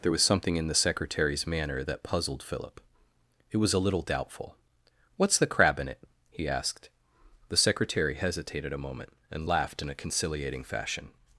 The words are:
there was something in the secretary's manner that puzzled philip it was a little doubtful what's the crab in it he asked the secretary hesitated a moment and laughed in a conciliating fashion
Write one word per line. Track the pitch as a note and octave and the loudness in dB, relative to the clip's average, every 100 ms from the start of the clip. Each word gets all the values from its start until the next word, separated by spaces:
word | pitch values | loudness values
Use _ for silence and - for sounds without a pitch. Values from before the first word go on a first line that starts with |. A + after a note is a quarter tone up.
there | F2+ | 2
was | D#2+ | 2
something | - G2 - E2 | 4 4 4 0
in | D#2+ | 2
the | |
secretary's | D#2 F2 E2 D2+ - D2+ C#2+ - | 2 2 0 -4 0 0 0 -2
manner | E2 D2 C2+ | -2 -2 -4
that | C2+ C#2 | -4 -8
puzzled | - F2 D#2+ C2 | -2 -2 -2 -6
philip | - - - - _ _ _ _ _ _ _ | -8 -8 -8 -14 _ _ _ _ _ _ _
it | A2 | 2
was | G#2 | 4
a | F#2+ | 4
little | F#2+ F#2 | 2 0
doubtful | D2+ C#2 C2 - - - _ _ _ _ _ - | 0 -2 -2 -8 -12 -12 _ _ _ _ _ 0
what's | G3 - | 2 4
the | D3+ | 2
crab | - E2 D2 | 6 6 6
in | C2+ | -6
it | - - _ _ | -8 -16 _ _
he | - D2+ | -6 -2
asked | C2 - - - _ _ _ - - _ | -2 -4 -8 -20 _ _ _ -20 -20 _
the | F2+ | 4
secretary | - - A2 - D#2 | 4 2 0 2 0
hesitated | C#2 F#2 E2 D2 D2+ C#2 | 2 -2 -2 -4 -6 -4
a | C#2+ | -6
moment | C#2 B1+ - _ _ | -6 -8 -12 _ _
and | D#2+ D#2+ | -6 0
laughed | E2 - - | 2 0 -4
in | D2 | -8
a | |
conciliating | C#2+ E2 - E2+ D2+ C#2 C2 | -6 -4 -2 -2 -2 -4 -6
fashion | B1+ G#1+ - - - _ _ | -6 -6 -4 -8 -10 _ _